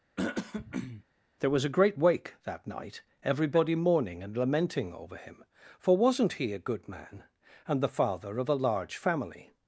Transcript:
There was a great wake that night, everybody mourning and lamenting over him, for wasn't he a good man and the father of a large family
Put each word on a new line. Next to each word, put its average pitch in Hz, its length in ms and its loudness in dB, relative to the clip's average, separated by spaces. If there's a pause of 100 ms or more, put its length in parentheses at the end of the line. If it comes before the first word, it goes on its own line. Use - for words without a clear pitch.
(1400)
There 139 100 0
was 139 140 2
a 139 120 -2
great 202 220 4
wake 165 460 2
that 90 240 -10
night, - 340 -10 (220)
everybody 156 500 2
mourning 160 480 2
and 104 140 -10
lamenting 131 580 0
over 85 220 -14
him, - 300 -18 (340)
for 185 160 6
wasn't 240 380 4
he 113 200 -4
a 98 60 -6
good 107 300 -4
man 85 340 -14 (420)
and 139 160 0
the 135 60 2
father 104 520 0
of 127 100 -2
a 147 60 4
large 110 420 0
family 139 540 -2 (160)